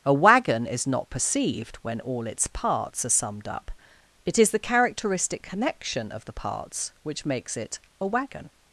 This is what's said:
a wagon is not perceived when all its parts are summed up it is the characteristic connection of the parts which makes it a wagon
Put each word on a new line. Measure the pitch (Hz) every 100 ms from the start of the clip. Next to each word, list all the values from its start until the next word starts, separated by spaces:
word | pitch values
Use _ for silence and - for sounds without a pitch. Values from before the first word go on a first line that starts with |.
a | -
wagon | 139 196 254 240 113
is | 120 120 135
not | 123 -
perceived | 123 - 277 226 110 113 -
when | 117 117
all | - 123
its | 113 - -
parts | - 226 131 107 -
are | 165
summed | - 110 104 104
up | - - - - - _ _
it | - 220
is | 214
the | 208
characteristic | - 240 247 - 208 185 - -
connection | - 185 277 - - 127 107
of | 110
the | -
parts | - 104 - - - - _
which | 151 143
makes | 151 127 - 123
it | 107 - _ _
a | 196
wagon | 233 277 151 160 _ _